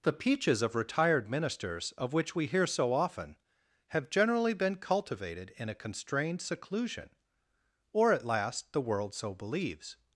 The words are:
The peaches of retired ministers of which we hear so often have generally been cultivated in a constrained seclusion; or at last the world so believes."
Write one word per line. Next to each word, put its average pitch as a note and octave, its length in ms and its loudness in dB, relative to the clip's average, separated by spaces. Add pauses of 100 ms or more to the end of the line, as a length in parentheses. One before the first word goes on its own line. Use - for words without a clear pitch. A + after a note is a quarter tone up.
The D#3 100 4
peaches A#3+ 480 2
of A2+ 140 0
retired C3 540 2
ministers A2 640 -4
of B2+ 200 -4
which D#3 220 0
we D#3 120 0
hear F#3 180 2
so C3 260 2
often B2 460 -2 (500)
have D3 220 -2
generally A3+ 440 4
been F#3+ 220 0
cultivated G2 840 -2
in A2+ 120 -6
a G#2+ 60 -6
constrained D3 680 -4
seclusion; - 680 -6 (840)
or A3 180 6
at B2 140 2
last A2+ 480 -2
the D3+ 80 2
world G#2 320 0
so G2+ 220 -6
believes." G#2 640 -6 (180)